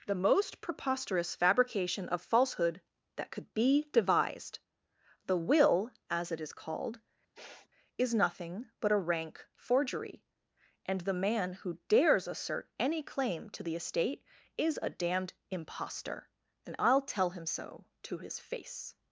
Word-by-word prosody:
The 200 - +1
most 200 - +3
preposterous 260 - -2
fabrication 190 -1 +3
of 175 0 -1
falsehood 190 -8 +2 0.4
that - - -5
could - - -10
be 275 +7 +4
devised! 470 - +2 0.7
The 185 - +3
'will,' 215 - +5 0.2
as 170 0 -1
it 165 -1 -3
is 155 - -7
called, 225 +8 -6 1.0
is 250 -1 +1
nothing 185 +2 0
but 210 -1 +2
a - - +6
rank 170 -4 -2
forgery, 260 +2 -1 0.6
and 190 -1 -1
the 195 +2 -1
man 190 0 0
who 175 -3 -7
dares 440 +3 +6
assert - - -4
any 310 +4 +1
claim 235 - -3
to - - -9
the 165 -1 -3
estate 170 +9 -1 0.3
is 315 -1 0
a - - 0
damned 180 +1 -2 0.2
impostor, 175 -5 -7 0.3
and - - -9
I'll 265 +3 +5
tell 190 -9 0
him 175 -2 -10
so - - -5 0.2
to - - -6
his - - -7
face!" - - -8
190 Hz, 140 wpm, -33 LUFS, 175-250 Hz, 1.0 s, a